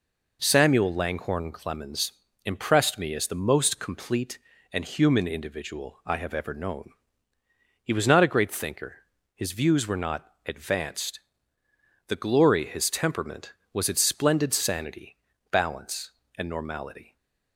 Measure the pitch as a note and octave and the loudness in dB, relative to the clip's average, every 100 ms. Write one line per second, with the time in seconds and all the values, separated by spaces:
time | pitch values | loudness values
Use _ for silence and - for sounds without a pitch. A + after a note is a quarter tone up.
0 | _ _ _ _ - C#3 D3+ B2+ F#2+ E2+ | _ _ _ _ 4 6 6 6 2 0
1 | F2 F2+ - F2+ D#2+ D#2 E2+ D#2 C#2+ D2 | -2 -2 -4 -4 -4 -8 -8 -8 -8 -6
2 | - _ _ _ - F#2 - D#3 - - | -8 _ _ _ -8 -8 4 4 4 -4
3 | E2 D2+ - F2+ G2+ C#3+ C#3+ - - F2 | -6 -4 -4 -2 2 4 2 -2 -8 -10
4 | - A#2+ B2 - _ _ _ F#2 E2+ - | -4 -2 -2 -12 _ _ _ -8 -6 2
5 | D3+ B2 F2 E2 D#2 D2 - D2 C2+ _ | 4 6 2 -4 -8 -10 -10 -10 -12 _
6 | - E2 E2 D#2 - C#2+ F#2 D2 - _ | -6 -4 -4 -6 -6 -8 -6 -8 -12 _
7 | _ _ _ _ _ _ _ _ - A2 | _ _ _ _ _ _ _ _ -4 0
8 | G#2+ D#3+ E3+ B2+ G#2 - E2 D2 - - | 6 6 6 2 0 -2 -8 -8 -14 -16
9 | _ _ _ _ F#2+ F#2 D#3 D3+ G#2+ F#2+ | _ _ _ _ -8 0 2 2 2 -4
10 | E2+ D2+ _ _ - D#2+ - G2 D2+ - | -2 -6 _ _ -12 -10 -4 -2 -2 -8
11 | - - _ _ _ _ _ _ _ _ | -10 -10 _ _ _ _ _ _ _ _
12 | _ G2+ G#2+ B2+ D#3+ F#2 D2+ D#2+ - - | _ -6 2 6 6 6 0 -4 -4 0
13 | E3 - D2+ D#2 - _ _ G2+ F#2+ F#2 | -2 -2 -8 -10 -16 _ _ -4 -2 0
14 | - - D3 D#3 C#3+ - - E2+ D#2 - | -2 2 2 4 0 0 -2 -2 -6 -12
15 | - _ _ _ _ F#2+ E2+ C2+ - - | -20 _ _ _ _ 2 2 -4 -10 -12
16 | - _ _ - F2 E2 D#2 D#2 C#2 D2 | -12 _ _ -10 -6 -6 -6 -8 -10 -14
17 | - _ _ _ _ | -20 _ _ _ _